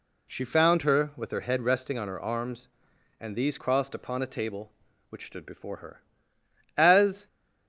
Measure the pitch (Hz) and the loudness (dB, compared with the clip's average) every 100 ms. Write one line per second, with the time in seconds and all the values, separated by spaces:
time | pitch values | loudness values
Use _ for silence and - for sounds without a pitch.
0 | _ _ _ - 131 160 165 170 147 143 | _ _ _ -8 0 4 4 4 4 2
1 | 147 - 113 104 - 131 120 127 - 123 | 2 -6 -4 -4 -2 0 2 0 -2 -4
2 | 101 92 104 117 120 120 - _ _ _ | -4 -4 -4 -4 -4 -8 -14 _ _ _
3 | _ _ 113 104 139 143 - 131 139 135 | _ _ -8 -2 -2 -2 0 0 0 -8
4 | - 127 131 131 110 101 107 _ _ _ | -6 -4 -4 -4 -4 -6 -12 _ _ _
5 | _ 110 - 92 80 85 101 98 80 - | _ -12 -10 -12 -12 -12 -10 -10 -12 -18
6 | _ _ _ _ _ _ _ - 165 185 | _ _ _ _ _ _ _ 4 6 8
7 | 202 175 - _ _ _ | 6 0 -16 _ _ _